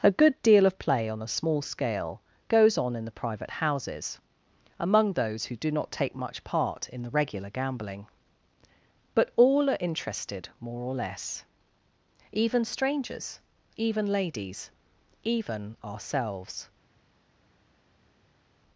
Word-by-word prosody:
A - - +10
good 305 +10 +7
deal 210 -3 +9
of 190 -1 +3
play 115 -4 +1
on 110 0 -5
a 110 - -6
small 155 +5 0
scale - - -3 0.3
goes 220 -1 +7
on 125 -1 0
in 115 -1 -5
the 115 - -8
private 110 -1 -6
houses, 145 -4 -2 0.6
among 205 +3 +4
those 110 -8 -1
who 125 - -7
do 140 +7 -2
not 150 0 -2
take - - -2
much - - -7
part - - -1
in 125 0 -7
the 120 - -8
regular 105 -10 -1
gambling; 110 -5 -5 1.1
but - - +4
all 275 +3 +7
are 180 - 0
interested 105 - -4
more 120 +1 -6
or 130 - -3
less; 125 - -5 0.9
even 230 +2 +2
strangers, 270 +3 -3 0.4
even 220 -2 0
ladies, 155 - -3 0.5
even 115 - -2
ourselves. 105 -1 -5
140 Hz, 130 wpm, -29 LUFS, -, 1.1 s, A